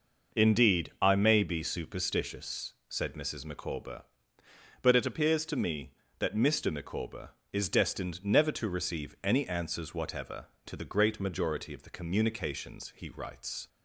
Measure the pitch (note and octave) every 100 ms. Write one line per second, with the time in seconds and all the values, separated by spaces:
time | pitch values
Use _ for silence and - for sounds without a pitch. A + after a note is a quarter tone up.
0 | _ _ _ - A2 G#2+ A#2 F2+ E2 -
1 | G2 G2 G#2+ A2 F2 E2 D2+ F2 D#2 F#2
2 | - F2+ - - - - - _ _ -
3 | D#2+ D2+ C#2+ D2 D2 D2 D#2 C2+ C2+ A#1
4 | - _ _ _ _ - - - B2 B2
5 | A#2 A2+ D3+ D#3 - C#3 G2 D2+ C2+ _
6 | _ _ G2 G2+ C3 D#3 G2 D2+ - D2
7 | B1 A#1 A1 _ _ G2+ F#2 A#2 G2 -
8 | F#2 - G2 B2 D#3 - G#2+ F2 - E2
9 | C#2+ - G2 B2+ - F2 E2 - D#2+ E2
10 | D#2 D2 C2 G#1+ - _ - - - G2
11 | G#2+ - G2 E2+ E2+ D#2 - C#2 - -
12 | E2 G2 A2 - D#2+ C#2+ - G#1+ - -
13 | D#2+ - A#1+ - - - - _